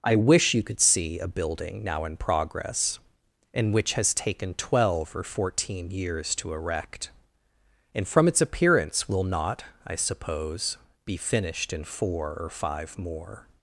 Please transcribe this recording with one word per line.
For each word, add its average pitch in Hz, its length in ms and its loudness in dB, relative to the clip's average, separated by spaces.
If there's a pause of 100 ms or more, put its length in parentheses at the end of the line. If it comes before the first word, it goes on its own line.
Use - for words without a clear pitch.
I 117 120 6
wish 123 400 6
you 110 80 4
could - 180 -4
see 85 380 4
a 92 80 -4
building 85 560 -4
now 80 220 -2
in 80 120 -8
progress, - 800 -2 (560)
and 110 180 2
which 104 220 2
has - 220 2
taken 95 400 -4
twelve 92 600 2
or 90 60 -6
fourteen 92 720 -4
years 87 460 -4
to 82 160 -6
erect, 80 580 -6 (800)
and 98 140 -2
from 165 200 6
its 165 140 4
appearance 147 680 2
will 95 160 0
not, 90 400 -2 (220)
I - 80 -8
suppose, 78 840 -4 (260)
be 95 120 -4
finished - 540 -2
in 78 120 -6
four 80 560 -4
or 82 100 -6
five 78 480 -6
more. 85 520 -10 (140)